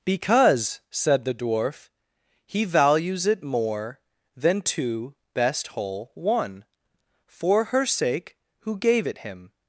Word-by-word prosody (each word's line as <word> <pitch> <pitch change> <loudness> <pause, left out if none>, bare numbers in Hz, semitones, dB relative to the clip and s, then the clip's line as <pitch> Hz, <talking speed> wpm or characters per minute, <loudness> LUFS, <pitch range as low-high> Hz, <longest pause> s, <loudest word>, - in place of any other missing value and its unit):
Because, 190 - +3
said 140 -4 +2
the 130 - -1
dwarf, 115 -2 -3 0.6
he 215 +2 -2
values 170 +2 +3
it 215 -3 +1
more 115 -2 -3 0.4
than 170 +9 +2
two 120 - -2 0.2
best 125 +4 0
whole 100 +4 -7
one, 170 - -2 0.6
for 200 +6 +1
her 260 +4 +1
sake 470 - -1 0.2
who 220 -2 -5
gave 230 +2 +2
it - - -6
him. 90 -3 -13
145 Hz, 125 wpm, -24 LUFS, -, 0.6 s, Because